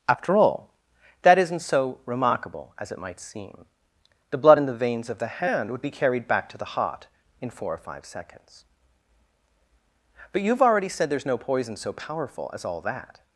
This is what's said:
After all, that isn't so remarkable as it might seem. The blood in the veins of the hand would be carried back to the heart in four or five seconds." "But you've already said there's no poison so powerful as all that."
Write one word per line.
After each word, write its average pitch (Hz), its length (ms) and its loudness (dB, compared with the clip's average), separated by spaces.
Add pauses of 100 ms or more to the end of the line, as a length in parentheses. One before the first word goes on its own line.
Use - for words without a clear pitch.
After 151 280 2
all, 175 340 4 (520)
that 180 160 8
isn't 175 220 0
so 135 460 -2
remarkable 120 760 -2
as 104 120 -10
it - 80 -10
might 90 200 -12
seem. - 460 -16 (640)
The 143 60 -4
blood 147 220 10
in 143 100 2
the 127 80 -4
veins 117 340 -2
of 107 100 -8
the 117 80 -4
hand 139 440 -4
would 123 120 -8
be 143 100 -6
carried 127 360 0
back 104 220 0
to - 80 -18
the 104 80 -8
heart - 420 -6 (340)
in 123 80 -8
four 92 240 -8
or 82 40 -6
five 73 280 -14
seconds." - 600 -18 (1700)
"But 214 80 0
you've 233 200 2
already 214 280 4
said 165 200 -2
there's 143 160 -2
no 131 120 0
poison 120 400 -4
so 104 160 -8
powerful 139 600 -8
as - 120 -12
all 87 160 -6
that." 101 400 -8 (140)